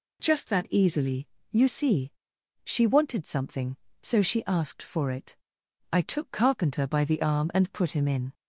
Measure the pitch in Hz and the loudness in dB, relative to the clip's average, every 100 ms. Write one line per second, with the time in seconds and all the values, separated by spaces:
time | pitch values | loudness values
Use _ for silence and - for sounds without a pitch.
0 | _ _ - 302 - 190 - 202 190 160 | _ _ 0 0 2 -2 0 2 2 2
1 | 135 131 - _ _ 214 254 - 285 165 | -2 -4 -8 _ _ 2 2 2 0 0
2 | 135 _ _ _ _ _ - - 233 277 | -2 _ _ _ _ _ -6 0 4 4
3 | 311 220 - 139 135 - 127 135 - _ | 2 -4 -4 -4 -4 -4 -6 -8 -16 _
4 | - 220 190 226 - 180 156 - - 170 | 0 2 2 -2 0 -2 -2 -8 -8 -4
5 | 139 127 - - _ _ _ _ _ 175 | -4 -4 -10 -20 _ _ _ _ _ -2
6 | - - - - 247 262 156 139 139 147 | 0 -6 -6 0 0 2 -2 0 0 0
7 | 147 156 156 147 156 190 185 - 175 151 | 0 0 0 0 0 0 0 0 -2 0
8 | 143 135 127 _ | 0 -2 -4 _